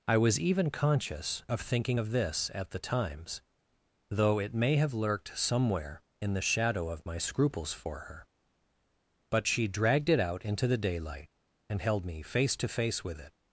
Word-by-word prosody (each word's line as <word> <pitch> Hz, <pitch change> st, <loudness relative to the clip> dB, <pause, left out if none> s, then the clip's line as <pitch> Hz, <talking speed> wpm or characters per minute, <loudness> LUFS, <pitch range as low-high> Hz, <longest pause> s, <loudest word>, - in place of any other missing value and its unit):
I 115 Hz, -, +5 dB
was 110 Hz, -1 st, +5 dB
even 185 Hz, -3 st, +2 dB
conscious 140 Hz, -, 0 dB
of -, -, -2 dB
thinking 120 Hz, 0 st, 0 dB
of 110 Hz, -2 st, -2 dB
this 115 Hz, -10 st, 0 dB
at 95 Hz, -2 st, -6 dB
the 95 Hz, -, -6 dB
times, 90 Hz, -8 st, -4 dB, 0.7 s
though 105 Hz, 0 st, +3 dB
it 105 Hz, +3 st, -4 dB
may 125 Hz, +6 st, +3 dB
have 150 Hz, -2 st, +2 dB
lurked 105 Hz, -3 st, -2 dB
somewhere 100 Hz, -, 0 dB, 0.2 s
in 100 Hz, -1 st, -2 dB
the 95 Hz, -, -1 dB
shadow 105 Hz, -5 st, +2 dB
of 80 Hz, -2 st, -8 dB
my 85 Hz, 0 st, -6 dB
scruples 85 Hz, -, 0 dB
for -, -, -9 dB
her; -, -, -15 dB, 1.0 s
but 110 Hz, -2 st, +2 dB
she 115 Hz, -2 st, +3 dB
dragged 110 Hz, -, +2 dB
it 160 Hz, -, +7 dB
out 90 Hz, +4 st, -2 dB
into 105 Hz, +4 st, 0 dB
the 125 Hz, 0 st, +3 dB
daylight 80 Hz, -, -5 dB, 0.4 s
and 105 Hz, -2 st, -3 dB
held 105 Hz, -4 st, 0 dB
me 80 Hz, -3 st, -8 dB
face 125 Hz, -, +1 dB
to 125 Hz, -, -2 dB
face 115 Hz, -3 st, -1 dB
with 85 Hz, -4 st, -7 dB
it. 70 Hz, -, -17 dB
105 Hz, 180 wpm, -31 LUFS, 90-120 Hz, 1.0 s, it